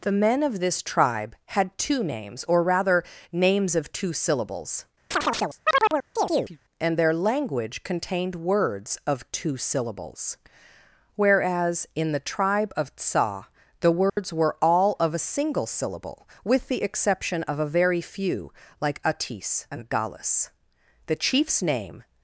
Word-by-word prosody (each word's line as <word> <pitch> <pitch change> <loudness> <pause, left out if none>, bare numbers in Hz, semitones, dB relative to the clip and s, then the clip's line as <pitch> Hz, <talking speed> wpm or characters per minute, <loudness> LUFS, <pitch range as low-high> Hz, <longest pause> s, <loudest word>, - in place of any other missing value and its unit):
The 200 - -1
men 215 +7 +4
of 275 -10 0
this 180 -1 +1
tribe 110 -3 +1
had 195 -1 0
two 280 -5 +1
names, 110 - -6
or 175 0 +4
rather 185 0 +4 0.3
names 185 +1 +3
of 160 -3 -2
two 190 -4 -3
syllables, - - -2 1.9
and 165 0 0
their 160 -1 +5
language 180 - -1
contained 180 0 -3
words 170 - 0
of 140 -4 -2
two 155 -5 -2
syllables; 115 - -4 0.8
whereas 180 -4 +3
in 160 0 -1
the 145 - 0
tribe 200 +6 0
of 150 -3 -2
Tsa - - -1 0.3
the 170 0 +6
words 195 +1 0
were 160 -1 +1
all 180 +5 +5
of 165 -1 +2
a 170 - -2
single 290 - -1
syllable, - - -6 0.2
with 260 0 +2
the 255 - -1
exception 190 -4 0
of 150 -2 -4
a 155 -1 0
very 175 +2 +3
few 195 +2 -4 0.3
like 145 -1 -1
Atis 125 - -2
and - - -10
Galus. - - -1 0.6
The 155 - 0
chief's 295 - +3
name 135 - -3
175 Hz, 135 wpm, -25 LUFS, 155-195 Hz, 1.9 s, the